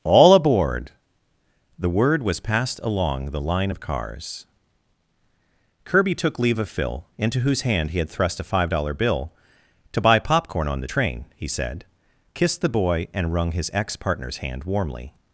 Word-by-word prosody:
"All 180 - +10
aboard!" 90 - +3 0.8
The 90 - -1
word 130 - +2
was 100 -5 -1
passed 115 +3 -1
along 85 -11 -2
the 75 +1 -5
line 90 +6 -1
of 95 -2 -5
cars. 65 -5 -7 1.4
Kirby 190 -1 +3
took 160 -6 -2
leave 120 -2 +2
of 110 -4 -2
Phil, 65 +2 -5
into 115 +4 -1
whose 135 0 +1
hand 90 - 0
he 90 - -3
had 80 -2 -2
thrust 90 0 -2
a - - -6
five 90 -2 0
dollar 75 -4 -2
bill, 70 +2 -1 0.6
"To 115 - -1
buy 115 0 +7
popcorn 155 - 0
on 70 -2 -4
the 65 - -7
train," - - -2
he - - -8
said, - - -5 0.5
kissed 175 0 0
the 175 - +2
boy, 90 -7 0
and 85 -4 -2
wrung 85 -1 -1
his 85 -2 -3
ex - - -2
partner's 60 -1 -4
hand 65 0 -8
warmly. 75 -10 -5
90 Hz, 170 wpm, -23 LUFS, 75-115 Hz, 1.4 s, All